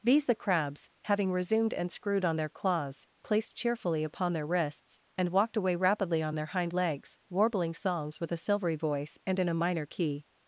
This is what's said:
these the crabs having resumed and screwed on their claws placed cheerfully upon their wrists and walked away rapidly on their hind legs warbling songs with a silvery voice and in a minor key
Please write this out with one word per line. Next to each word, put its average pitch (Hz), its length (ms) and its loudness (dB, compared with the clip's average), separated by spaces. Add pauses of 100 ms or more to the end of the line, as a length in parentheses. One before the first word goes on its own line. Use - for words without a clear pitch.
these 277 220 4
the 240 80 2
crabs 156 560 -2 (140)
having 196 280 2
resumed 214 440 2
and 180 160 -2
screwed 202 340 0
on 165 100 2
their 156 140 -2
claws 160 560 -2 (180)
placed - 320 0
cheerfully 180 480 -2
upon 175 300 -2
their 151 140 -2
wrists 160 520 -2 (160)
and 180 140 0
walked 190 260 2
away 185 200 2
rapidly 175 480 2
on 156 100 -2
their 151 140 -2
hind 175 260 -2
legs 175 480 -2 (100)
warbling 180 460 0
songs 160 460 -2
with 165 100 -4
a 170 60 0
silvery 185 400 0
voice 147 500 -2
and 185 140 0
in 175 80 2
a 165 60 0
minor 165 320 0
key 147 380 -2 (220)